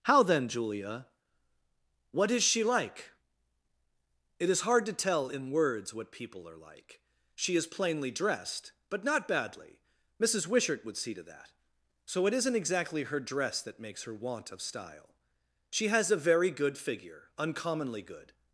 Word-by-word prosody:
"How 275 +2 +9
then, 155 - +3
Julia? 110 +1 -5 1.0
What 200 - +2
is 245 -2 +3
she 225 +1 +6
like?" 240 +1 0 1.3
"It 175 - +1
is 185 -1 +4
hard 235 0 +4
to 220 - -3
tell 170 -8 +1
in 135 -1 -8
words 115 -11 +1
what 115 0 -11
people 95 -8 -13
are 80 - -17
like. 80 -4 -22 0.3
She 180 -2 +1
is 165 0 0
plainly 160 -7 -2
dressed, - - -2 0.2
but - - -5
not - - +1
badly; - - -3 0.4
Missus 215 -6 +3
Wishart 245 +1 +2
would - - -10
see - - -4
to - - -13
that; - - -20 0.5
so 185 +1 0
it 205 - +3
isn't 260 -1 +2
exactly 175 -6 0
her 145 0 -3
dress 130 +1 -2
that - - -14
makes 105 -4 -10
her 115 - -10
want 120 +1 -8
of - - -13
style. - - -10 0.5
She 215 -1 +1
has 220 -2 +4
a 185 -7 +2
very 170 +2 +6
good 145 -4 -1
figure; - - -8
uncommonly 155 -7 -3
good. 85 - -18
160 Hz, 165 wpm, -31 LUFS, 120-200 Hz, 1.3 s, How